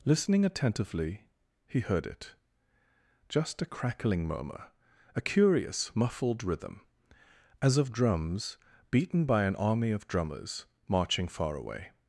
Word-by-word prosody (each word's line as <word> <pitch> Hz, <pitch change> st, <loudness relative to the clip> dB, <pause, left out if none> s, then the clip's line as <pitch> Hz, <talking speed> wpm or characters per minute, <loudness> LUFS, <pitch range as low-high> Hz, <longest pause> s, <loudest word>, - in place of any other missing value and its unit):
Listening 160 Hz, +8 st, +4 dB
attentively 105 Hz, -, -1 dB, 0.4 s
he -, -, 0 dB
heard -, -, -1 dB
it -, -, -13 dB, 1.0 s
just 155 Hz, +4 st, -1 dB
a -, -, 0 dB
crackling 115 Hz, -, -2 dB
murmur, 80 Hz, 0 st, -8 dB, 0.4 s
a -, -, -1 dB
curious 200 Hz, -3 st, +3 dB
muffled 120 Hz, 0 st, 0 dB
rhythm, 90 Hz, -6 st, -5 dB, 0.8 s
as 135 Hz, 0 st, +5 dB
of 140 Hz, -4 st, +3 dB
drums 100 Hz, -5 st, 0 dB, 0.3 s
beaten 170 Hz, +6 st, +3 dB
by 110 Hz, -8 st, +4 dB
an 95 Hz, 0 st, +2 dB
army 110 Hz, +3 st, +1 dB
of 105 Hz, -1 st, -4 dB
drummers 80 Hz, -5 st, -4 dB, 0.2 s
marching 90 Hz, -1 st, +2 dB
far 80 Hz, -3 st, -3 dB
away. 70 Hz, -, -9 dB
110 Hz, 125 wpm, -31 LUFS, 90-135 Hz, 1.0 s, as